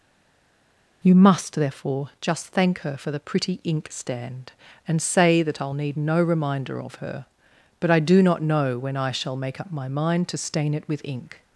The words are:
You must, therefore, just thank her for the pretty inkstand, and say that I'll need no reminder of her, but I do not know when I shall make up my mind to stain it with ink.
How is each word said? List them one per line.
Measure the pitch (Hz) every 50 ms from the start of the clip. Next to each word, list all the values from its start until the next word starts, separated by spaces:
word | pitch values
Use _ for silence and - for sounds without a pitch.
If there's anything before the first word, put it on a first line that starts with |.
| _ _ _ _ _ _ _ _ _ _ _ _ _ _ _ _ _ _ _ _
You | - 185 185
must, | 180 190 196 180 - - - -
therefore, | 156 151 135 - - - 147 135 135 143 - _ _
just | - - 165 - -
thank | - - 196 185 180 180 -
her | - 151 139
for | - - 156
the | 143 143
pretty | _ - - 190 - - 180 - _
inkstand, | 175 160 151 - - - - - - 127 120 120 123 127 127 127 - _ _ - - - _ _
and | - 160 160
say | - - - 202 175 170 170 165
that | 165 151 147 -
I'll | 139 139
need | 139 143 147 147 139
no | 151 147 156 160 170
reminder | 170 165 170 160 151 143 139 139 131 131 131 123
of | 127 120 -
her, | - - - - 135 131 _ _ _ _ _ _ _ _ _ _ _
but | - 165
I | 170 160
do | 151 151 180 196 190
not | 180 170 -
know | 156 151 156 151 143 131 123 120
when | 131 135 135
I | 139 135 131
shall | 120 - - 143 131
make | 135 135 135 - -
up | 139 -
my | 165 143 131 131
mind | 135 147 156 165 170 175 180 -
to | - 143
stain | - - - 165 147 147 147
it | 151 - -
with | 151 143 -
ink. | 143 135 120 - 156 - - _ _ _